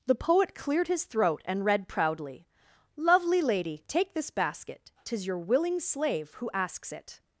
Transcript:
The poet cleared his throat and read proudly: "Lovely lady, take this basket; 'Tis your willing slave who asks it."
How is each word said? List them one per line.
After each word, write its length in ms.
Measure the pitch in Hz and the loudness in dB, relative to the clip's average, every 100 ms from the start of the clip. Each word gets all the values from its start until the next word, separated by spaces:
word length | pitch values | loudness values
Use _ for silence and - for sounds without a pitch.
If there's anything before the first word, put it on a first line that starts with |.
| - | 2
The 80 | |
poet 400 | 254 - 349 392 | 2 4 4 4
cleared 320 | - - 302 339 | -2 -2 0 0
his 180 | 359 | -2
throat 380 | - 220 185 151 | -2 2 2 0
and 180 | - 190 | -4 -2
read 240 | 202 202 190 | 0 0 -2
proudly: 600 | - 160 156 143 127 _ _ _ _ _ | 0 0 0 -8 -12 _ _ _ _ _
"Lovely 440 | - 330 359 349 359 | -2 4 4 4 2
lady, 440 | 285 196 170 151 - | 2 0 -2 -8 -2
take 280 | 330 392 | 0 0
this 160 | - - | -4 -6
basket; 600 | - 160 - - 135 - _ | -2 -2 -4 -14 -16 -18 _
'Tis 240 | - 220 185 | -8 -6 -4
your 100 | 180 | -6
willing 420 | 170 262 339 359 | 0 2 2 -2
slave 540 | - 277 302 170 151 - | -4 -2 -2 -2 -6 -10
who 100 | 240 | -6
asks 360 | 196 180 - - | -4 -4 -8 -14
it." 300 | 147 - - _ _ | -14 -14 -20 _ _